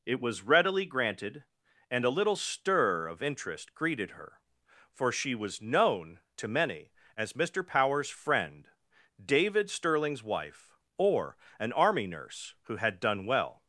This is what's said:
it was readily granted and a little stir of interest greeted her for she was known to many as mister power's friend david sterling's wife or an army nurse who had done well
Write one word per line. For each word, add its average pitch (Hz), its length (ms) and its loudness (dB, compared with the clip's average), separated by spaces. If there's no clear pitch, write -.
it 123 140 -2
was 113 220 -4
readily 180 440 4
granted 127 580 -4
and 123 140 0
a 123 60 6
little 196 260 2
stir 110 720 0
of 85 140 -10
interest 120 540 -6
greeted 143 360 -2
her - 280 -18
for 127 200 0
she 127 240 -2
was 107 260 -6
known 110 600 0
to 110 100 -6
many 113 420 -2
as 110 200 -6
mister 170 260 -2
power's 143 480 2
friend 82 580 -2
david 196 460 2
sterling's 151 540 -2
wife 82 520 -6
or 151 400 0
an 110 140 -2
army 160 340 4
nurse - 560 -12
who 113 140 -8
had 107 240 -2
done 101 240 0
well 104 320 0